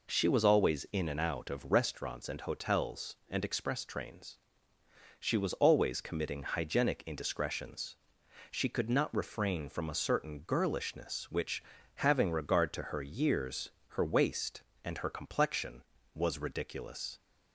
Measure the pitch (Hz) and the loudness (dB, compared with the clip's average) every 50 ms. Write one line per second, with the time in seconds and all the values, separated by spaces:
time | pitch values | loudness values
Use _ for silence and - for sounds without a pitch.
0 | _ - - - - 170 147 117 104 104 107 104 95 85 78 71 - - - 98 | _ -4 -2 2 4 4 4 6 8 8 8 8 6 4 2 2 -4 -4 -2 0
1 | 87 80 73 73 82 82 73 64 - - 71 71 - 67 87 120 127 - - - | 0 0 0 0 0 0 0 -2 -4 -6 -6 -6 0 4 4 4 4 2 -6 -6
2 | - 64 62 62 - - 71 69 - 80 78 - - - 104 87 69 58 57 - | -6 -6 -6 -8 -8 -8 -8 -6 -4 -4 -4 -4 0 2 2 2 2 0 -4 -8
3 | - - - _ _ _ - 98 95 98 - - - 139 131 - - - - - | -10 -12 -12 _ _ _ -4 -2 -2 -2 -4 -4 -4 -4 -4 -4 -6 -6 -6 -6
4 | 60 58 - 92 - - - _ _ _ _ _ _ _ _ _ _ _ _ - | -6 -8 -12 -16 -18 -18 -18 _ _ _ _ _ _ _ _ _ _ _ _ -20
5 | - - - _ - - - 104 98 90 - - - 160 160 117 80 64 65 - | -20 -20 -20 _ -2 0 2 2 2 0 2 6 6 6 8 6 4 0 0 -4
6 | - - - 80 76 73 73 71 69 - - 85 82 78 - 120 127 107 73 - | -6 -4 -2 -2 -2 -2 -4 -6 -4 -4 -2 -2 -2 2 2 2 2 2 0 -2
7 | - - 76 69 73 - - - 76 73 - - - 57 - - - - - _ | -6 -10 -8 -6 -6 -6 -4 -2 -4 -4 -4 -6 -8 -10 -10 -10 -10 -10 -12 _
8 | _ _ _ _ _ _ - - - - - - - 123 - 131 117 110 120 139 | _ _ _ _ _ _ -20 -20 -18 -10 -4 -2 -2 0 0 0 0 2 2 0
9 | 151 - - 107 92 - - - 107 101 92 80 73 71 - - 82 78 78 - | 0 2 0 -2 -2 -2 -2 0 0 2 2 0 -2 -4 -4 -4 -2 -2 -2 -2
10 | - - 123 - - 78 76 71 78 - 127 160 185 160 92 65 - - - 64 | 0 0 0 0 0 -6 -8 -8 -4 -2 0 0 2 0 0 -2 -4 -6 -8 -10
11 | - - - - - - - 87 85 - - - - - - - - _ _ - | -10 -8 -8 -10 -8 -2 0 0 0 0 -6 -8 -8 -14 -20 -20 -20 _ _ 0
12 | - 143 147 139 107 87 82 80 76 76 98 87 85 80 - - 71 - - 73 | 2 2 4 4 2 2 2 -2 2 4 4 4 4 2 0 -6 -6 -4 -4 -4
13 | 69 69 80 110 151 151 107 73 65 65 67 - - - _ _ _ _ - - | -4 -6 -4 0 0 2 2 0 0 -4 -6 -8 -10 -10 _ _ _ _ -2 0
14 | 87 80 90 135 147 90 - - - - - - - _ _ _ - 87 87 - | 0 2 4 4 4 4 2 -4 -6 -8 -10 -14 -20 _ _ _ -8 -6 -6 -4
15 | - 80 - - 80 - - - 151 - - - - - - 69 - _ _ _ | -4 -6 -6 -6 -12 -4 2 2 2 2 2 -6 -6 -6 -10 -12 -18 _ _ _
16 | _ _ _ 78 85 85 78 76 73 71 - 80 71 - - 65 62 53 - - | _ _ _ 0 0 0 0 0 -6 -4 -2 -4 -6 -4 -6 -8 -8 -8 -8 -10
17 | - - - _ _ _ _ _ _ _ | -10 -10 -10 _ _ _ _ _ _ _